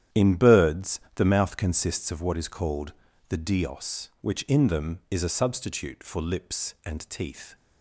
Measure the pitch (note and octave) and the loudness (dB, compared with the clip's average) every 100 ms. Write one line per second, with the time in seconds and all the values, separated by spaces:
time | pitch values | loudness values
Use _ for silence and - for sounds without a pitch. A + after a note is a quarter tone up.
0 | _ G#2+ G2+ F#2 B2 G#2+ E2 E2 F#2+ - | _ 4 4 6 8 8 6 0 -8 -12
1 | - - F#2+ G2 F#2+ - F#2+ E2+ F2+ - | -14 0 4 4 2 0 -2 -2 -4 -6
2 | - D#2+ F2 E2 D#2+ - E2 D2 D2 - | -8 -6 -4 -4 -8 -6 -4 -4 -8 -14
3 | _ _ _ E2+ E2 F#2+ D2+ C2+ - - | _ _ _ -6 -2 0 -2 -6 -12 -12
4 | - _ G#2+ F#2+ - C#3 C3 D#2+ D#2 F2 | -14 _ -6 -6 0 2 2 0 -4 -8
5 | _ F#2 E2+ - B2+ B2 - - C#2 - | _ -4 -2 -2 -2 -4 -10 -8 -10 -12
6 | - F2+ D#2+ F2+ _ - - - - D#2 | -10 -6 -4 -6 _ -10 -10 -12 -10 -10
7 | - - D2 - - - _ _ | -12 -10 -10 -10 -20 -20 _ _